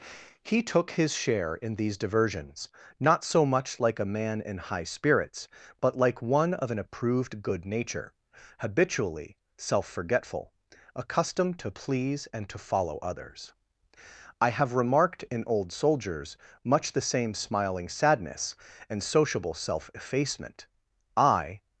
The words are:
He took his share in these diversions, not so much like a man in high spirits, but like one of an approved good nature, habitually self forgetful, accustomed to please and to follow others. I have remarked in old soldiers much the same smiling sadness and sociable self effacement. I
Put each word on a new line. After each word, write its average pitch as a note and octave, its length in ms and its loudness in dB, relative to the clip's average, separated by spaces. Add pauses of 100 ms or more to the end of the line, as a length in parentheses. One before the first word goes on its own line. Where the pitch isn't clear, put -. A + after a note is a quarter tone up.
(400)
He A3 220 2
took F3 260 2
his D#3+ 240 2
share F#2 440 0
in A2+ 180 -4
these G#2+ 200 0
diversions, G2 720 0 (300)
not D3+ 240 4
so D#3+ 220 4
much C3 340 0
like A#2 200 2
a G2+ 140 -2
man A2 280 -2
in G2+ 160 -6
high F2+ 280 -6
spirits, - 640 0 (320)
but B2+ 160 2
like B2 280 2
one D3+ 320 2
of A#2+ 160 -4
an A2 80 -2
approved A#2+ 640 -2
good F#2 240 -2
nature, G#2 480 -6 (460)
habitually G#2 760 -2 (220)
self - 280 0
forgetful, - 640 -2 (440)
accustomed F3 640 0
to A2+ 100 -6
please C3+ 640 -4
and G#2+ 160 -8
to A#2 80 -12
follow F2+ 400 -2
others. - 560 -10 (880)
I A#2+ 80 6
have A#2+ 240 2
remarked C3 560 4
in A2+ 160 -4
old G#2 260 0
soldiers G#2 640 0 (280)
much C#3 300 2
the C#3 80 0
same A#2 340 -2
smiling F#2+ 520 -2
sadness A#2+ 680 0 (340)
and G#2 140 -4
sociable A2 500 0
self - 400 -6
effacement. - 720 -6 (500)
I G#2 460 2 (200)